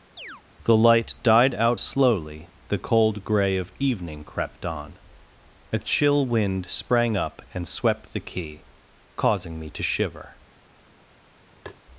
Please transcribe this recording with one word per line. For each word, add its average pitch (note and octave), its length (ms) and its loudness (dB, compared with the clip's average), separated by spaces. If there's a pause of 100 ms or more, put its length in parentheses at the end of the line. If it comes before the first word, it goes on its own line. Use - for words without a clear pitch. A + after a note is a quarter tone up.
(640)
The A#2 120 6
light A#2 460 4
died A#2+ 320 4
out A#2 260 0
slowly, D#2+ 720 -2 (200)
the G2 100 -2
cold A2 440 2
gray G2 340 2
of F#2 200 -6
evening F2 460 -4
crept - 420 -8
on. D2+ 320 -6 (720)
A A2 60 -2
chill C#3+ 480 0
wind G2+ 400 0
sprang A#2 500 0
up E2 280 -4 (100)
and F2+ 140 -6
swept - 440 -2
the G2+ 80 -4
quay, D#2 440 -10 (520)
causing F2+ 440 -2
me D#2 100 -8
to - 140 -8
shiver. E2 540 -4 (1600)